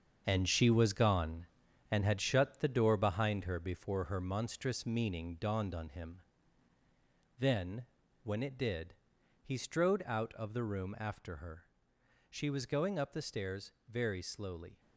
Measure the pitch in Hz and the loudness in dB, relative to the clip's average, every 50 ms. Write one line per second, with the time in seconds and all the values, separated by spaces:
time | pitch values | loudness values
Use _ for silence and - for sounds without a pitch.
0 | _ _ _ _ _ 107 98 95 92 90 - - 123 117 113 113 117 107 95 - | _ _ _ _ _ 2 2 4 4 2 4 6 6 8 8 8 6 4 4 4
1 | 117 107 98 90 80 80 82 82 87 - _ _ _ _ _ _ _ _ 107 104 | 6 6 6 4 2 0 -4 -8 -10 -14 _ _ _ _ _ _ _ _ 0 2
2 | 98 101 104 95 - - - 131 143 - - _ - 143 123 123 113 110 110 98 | 4 2 2 2 0 2 4 4 4 4 0 _ -2 0 2 4 6 6 6 6
3 | 107 101 82 101 110 107 104 98 90 92 90 85 82 92 90 - - - 98 95 | 4 2 2 2 2 2 2 0 -2 -2 -4 -2 -2 -4 -6 -4 -4 -4 -2 -2
4 | 90 82 98 92 90 92 95 104 117 113 - - - 131 120 - - 120 113 117 | -2 -2 -2 -4 -2 -2 -2 -2 -2 -4 -6 -4 -4 -4 -4 -2 -4 -2 0 0
5 | 117 107 90 82 82 85 85 82 - 104 107 110 104 95 85 82 82 80 80 87 | 0 0 -2 -4 -6 -6 -6 -4 -2 -2 0 0 -2 -2 -4 -6 -8 -8 -8 -10
6 | 85 82 87 92 - _ _ _ _ _ _ _ _ _ _ _ _ _ _ _ | -10 -10 -12 -16 -20 _ _ _ _ _ _ _ _ _ _ _ _ _ _ _
7 | _ _ _ _ _ _ _ - 123 135 127 101 87 90 98 117 120 _ _ _ | _ _ _ _ _ _ _ -2 0 0 2 0 -2 -4 -8 -10 -12 _ _ _
8 | _ _ _ _ _ 107 104 110 131 139 131 127 131 113 92 80 82 85 - _ | _ _ _ _ _ -4 -2 -2 -2 -6 -4 -4 -2 -2 -2 -4 -6 -10 -16 _
9 | _ _ _ _ _ _ _ _ _ - 135 120 - - - 160 175 185 196 202 | _ _ _ _ _ _ _ _ _ -6 -6 -6 -6 -4 0 2 2 2 2 0
10 | - - 117 110 113 - - - 113 104 107 123 120 107 101 95 92 95 101 - | -2 -4 -2 -2 -2 -4 -6 -8 -8 -4 -4 -4 -2 -2 -2 -2 -4 -4 -6 -6
11 | 107 104 101 - - - 87 73 90 85 80 85 _ _ _ _ _ _ _ _ | -6 -6 -6 -8 -10 -12 -10 -10 -10 -12 -12 -14 _ _ _ _ _ _ _ _
12 | _ _ _ _ _ _ - - 151 147 139 139 123 - - 143 165 196 202 160 | _ _ _ _ _ _ -10 -6 -4 -4 -4 -4 -4 -2 -2 0 0 0 -2 -2
13 | 139 - - 156 147 - - 110 98 95 95 98 - - _ _ _ - 107 120 | -4 -4 -6 -10 -10 -6 -6 -4 -4 -4 -6 -6 -10 -14 _ _ _ -8 -4 -2
14 | 120 110 98 90 90 - - - 101 95 90 82 85 92 92 _ _ _ _ | -2 0 -2 -4 -6 -8 -8 -8 -8 -8 -8 -10 -12 -14 -18 _ _ _ _